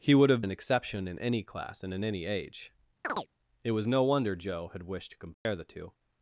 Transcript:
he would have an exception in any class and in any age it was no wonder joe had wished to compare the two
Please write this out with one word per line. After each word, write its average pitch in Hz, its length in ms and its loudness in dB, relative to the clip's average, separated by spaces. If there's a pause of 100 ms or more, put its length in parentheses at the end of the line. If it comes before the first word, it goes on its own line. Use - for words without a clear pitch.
he 143 120 8
would 139 160 8
have 123 100 4
an 101 100 -2
exception 101 560 -2
in 87 120 -6
any 120 240 -2
class - 420 -10
and 92 80 -6
in 95 100 -4
any 101 220 -2
age 92 480 -6 (880)
it 117 100 -2
was 107 140 0
no 131 180 4
wonder 131 340 2
joe 85 320 -6
had 90 140 -12
wished 90 280 -8
to - 60 -20
compare 90 400 -6
the 82 80 -10
two 85 300 -14 (260)